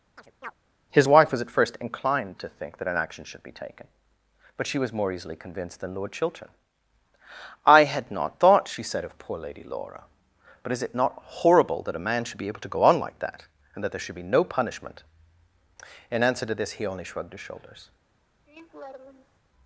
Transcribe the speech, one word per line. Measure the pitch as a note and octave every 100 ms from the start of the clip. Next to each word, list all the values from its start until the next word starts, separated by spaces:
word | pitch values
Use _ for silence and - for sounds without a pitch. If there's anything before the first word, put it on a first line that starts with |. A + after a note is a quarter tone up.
| _ - - _ B3+ _ _ _ _
His | D3+ C3+
wife | D3+ D3+
was | A#2+
at | A#2+
first | - A#2 -
inclined | A#2 - C3+ C#3 G2 -
to | F#2+
think | _ D2+ -
that | F2+
an | F2
action | D#2+ -
should | D#2 -
be | -
taken, | - - - - _ _ _ _ _ _ -
but | -
she | C#3+
was | B2+
more | A2 G2
easily | F2+ E2 E2
convinced | F#2+ F2+ F2 -
than | F2+
Lord | F#2+ G2+
Chiltern. | - E3 - - _ _ _ _ _ _ _ - - - -
"I | - D3+
had | D3 C#3 A#2
not | F#2+ D2+ -
thought," | F3+ G3 -
she | -
said, | A2 F#2+ E2+
"of | -
poor | - F2
Lady | D2 -
Laura. | - B1 G1+ G1+ - _ _ _ _ _
But | -
is | B2
it | B2 B2
not | B2+ -
horrible | - - E3+ F3 - E2+
that | - E2
a | F#2
man | A#2+
should | A#2 G2+
be | G2+
able | A2
to | G2
go | F2+
on | A2+ E3
like | - -
that, | - - - _ _ -
and |
that | G2+
there | F#2+
should | - F2+
be |
no | F2+ B2+ F3+
punishment?" | - A2 - - - _ _ _ _ _ _ _ - - - _
In | A#2
answer | B2 B2 A2
to | G#2+
this | G2+ -
he | G#2
only | F#2
shrugged | E2+ F2+ F2
his | G2
shoulders. | - F#2 - - - _ _ _ _ _ _ D4+ E4 D4+ C#4 C4 C4+ C4 _ _ _ _